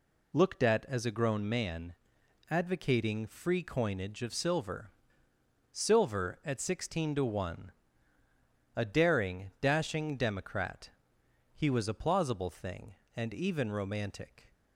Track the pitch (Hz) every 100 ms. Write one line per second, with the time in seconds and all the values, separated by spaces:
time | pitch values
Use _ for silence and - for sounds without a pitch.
0 | _ _ _ 143 185 - 117 110 - 127
1 | 117 107 113 107 104 120 101 82 85 -
2 | _ _ _ _ _ 160 175 185 - 120
3 | 110 107 110 - 175 180 160 - 110 95
4 | 98 107 117 - 170 175 95 - 104 _
5 | _ _ _ _ _ _ _ - - 226
6 | 165 101 90 - 160 135 - 185 - 165
7 | 156 143 127 104 90 - - - _ _
8 | _ _ _ _ _ _ _ - 110 147
9 | 170 143 95 90 95 _ 135 156 160 156
10 | 151 135 117 98 - 104 90 - - _
11 | _ _ _ _ _ - 156 123 104 104
12 | 156 190 147 98 90 - 95 95 - -
13 | _ - 113 107 185 160 113 104 98 104
14 | 101 - - - - _ _